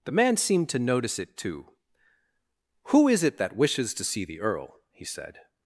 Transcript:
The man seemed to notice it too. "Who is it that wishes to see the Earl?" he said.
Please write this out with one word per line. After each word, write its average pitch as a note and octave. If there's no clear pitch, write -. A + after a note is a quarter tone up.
The B2
man A3+
seemed F3
to C3+
notice B2
it -
too. D2+
"Who D4
is A3+
it D3
that F#2+
wishes B2+
to -
see G2+
the D#2+
Earl?" F2
he -
said. -